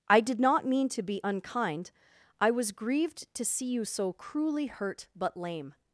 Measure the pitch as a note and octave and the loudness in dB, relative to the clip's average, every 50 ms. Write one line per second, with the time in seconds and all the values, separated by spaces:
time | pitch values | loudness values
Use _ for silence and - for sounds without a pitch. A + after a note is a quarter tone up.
0 | _ - G3+ A3+ A3 A#3+ B3+ G#3+ B3+ C4 D4 D#4+ - C4 C4 C4+ C4+ B3+ - - | _ 8 6 6 6 4 0 4 4 4 4 4 2 2 2 2 2 0 -2 -4
1 | G3 F3 G3+ F#3+ - G3+ G3+ F#3+ - - - A#3+ A#3 F3+ D3+ E3 F3+ - _ _ | -4 -4 -4 -2 -2 -2 -2 -2 -6 -6 -4 -2 -2 -2 -2 -4 -8 -10 _ _
2 | _ _ _ - - _ _ _ G#3 A3 A#3+ A#3+ A#3+ G#3 G3 - A3 A#3 C4+ D4 | _ _ _ -20 -20 _ _ _ 2 4 4 2 -2 -4 -6 -6 -4 -2 0 0
3 | E4 D#4+ - - - _ _ - A#3 - - - C4 B3 B3 A#3+ G#3+ - - - | 0 -2 -4 -12 -18 _ _ -4 -4 -2 -2 -2 -2 -2 -2 -2 -2 -4 -2 -2
4 | G3 F#3 F3+ - - - - D4+ D4+ D#4 D4 D4+ D4 B3 - - G3+ F#3+ F#3 - | -2 -2 -4 -6 -14 -6 -4 -2 0 0 0 -2 -4 -4 -4 -6 -6 -6 -6 -8
5 | - _ _ E3+ F#3 E3+ _ F3+ F3 F3 E3+ D#3+ C#3 C3+ C#3+ _ _ _ | -14 _ _ -4 -4 -4 _ -4 -8 -6 -6 -8 -8 -12 -16 _ _ _